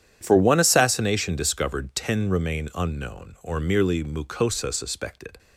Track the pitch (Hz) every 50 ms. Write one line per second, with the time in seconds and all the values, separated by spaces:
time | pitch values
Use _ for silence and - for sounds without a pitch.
0 | _ _ _ _ - - 104 95 95 117 147 165 165 - - 143 127 123 - -
1 | 110 101 104 101 - - 82 71 69 - - - 73 67 - 69 69 67 _ -
2 | - - 113 107 104 98 92 87 82 82 80 78 78 80 - 87 90 85 76 71
3 | 69 57 52 50 50 50 - _ - 85 85 78 78 85 98 101 98 90 87 82
4 | 78 73 76 78 71 - - - 120 117 - - - 67 - - 60 - - -
5 | - 57 _ _ - - - - _ _ _